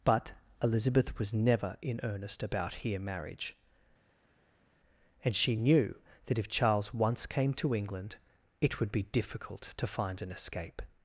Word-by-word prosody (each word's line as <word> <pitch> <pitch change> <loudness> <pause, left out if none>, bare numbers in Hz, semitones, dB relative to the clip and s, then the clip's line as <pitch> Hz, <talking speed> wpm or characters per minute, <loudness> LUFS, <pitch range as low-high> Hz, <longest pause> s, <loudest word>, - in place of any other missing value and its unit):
But - - +3 0.3
Elizabeth 120 +3 +3
was 110 0 -1
never 110 -4 +2
in 120 -3 -4
earnest 100 -3 -4
about - - -3
here 105 -4 -3
marriage, 95 -2 -6 1.7
and 125 -5 +1
she 115 +4 +6
knew 130 +1 +5 0.3
that 130 - 0
if 110 -2 -2
Charles 105 0 +3
once 115 +1 +3
came 135 -1 +1
to 135 -1 0
England 100 -1 -5 0.5
it - - +2
would 115 - 0
be 105 - 0
difficult 100 - -3
to - - -1
find 95 0 -4
an 90 - -7
escape. - - -2
110 Hz, 145 wpm, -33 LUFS, 100-120 Hz, 1.7 s, she